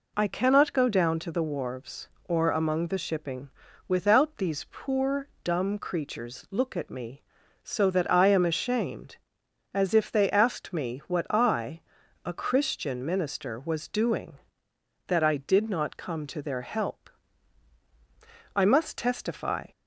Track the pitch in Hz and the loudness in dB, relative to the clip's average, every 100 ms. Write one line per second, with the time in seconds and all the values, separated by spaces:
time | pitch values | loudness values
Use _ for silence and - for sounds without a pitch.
0 | _ - 208 - 254 277 294 269 254 190 | _ -2 -2 0 4 6 4 2 2 4
1 | 165 165 170 160 156 143 127 131 - - | 2 0 -2 -2 -2 -2 -4 -6 -10 -16
2 | - _ - 170 165 156 160 156 165 190 | -16 _ -2 2 2 2 0 0 -2 -4
3 | - 156 - 127 139 _ - - - 185 | -4 -6 -4 -8 -10 _ -20 -20 -2 0
4 | 202 226 311 - 185 147 - - - 262 | 4 4 4 -2 -4 -4 -10 -12 -4 0
5 | 269 277 277 _ - 175 196 208 - 170 | 0 -2 -6 _ -2 0 0 -4 -4 -4
6 | 147 - 120 - - 196 254 185 - 127 | -4 -8 -10 -12 -6 -2 -2 -4 -6 -8
7 | 117 139 _ _ _ _ - - 196 180 | -8 -12 _ _ _ _ -10 0 2 2
8 | 170 180 196 196 175 170 - 247 156 117 | 2 4 6 4 2 0 -2 -2 -2 -6
9 | 131 - _ _ _ _ _ 202 190 220 | -14 -20 _ _ _ _ _ -2 4 2
10 | - 214 202 202 240 - - 170 123 131 | 2 0 2 4 2 0 -6 -4 -4 -6
11 | - 180 - 214 240 131 117 160 _ _ | -4 -4 0 0 2 0 -4 -10 _ _
12 | _ _ - 170 - 262 285 - 147 123 | _ _ -10 -6 0 0 0 -6 -6 -4
13 | 135 190 151 - 127 113 147 156 - 208 | -2 -2 -4 -6 -8 -6 -4 -4 -2 -2
14 | 233 165 90 - _ _ _ _ _ _ | 0 0 -4 -18 _ _ _ _ _ _
15 | - 175 156 151 - 190 220 175 147 - | -2 2 2 0 2 2 4 -2 -2 -6
16 | - 160 147 143 143 131 123 220 185 - | -6 -6 -6 -6 -4 -6 -4 -4 -4 -6
17 | - _ _ _ _ _ _ _ _ _ | -20 _ _ _ _ _ _ _ _ _
18 | _ _ - - _ - 190 277 320 - | _ _ -20 -20 _ 0 4 4 2 -4
19 | 240 247 - - - 85 - _ | -4 -2 -8 -6 -6 -6 -8 _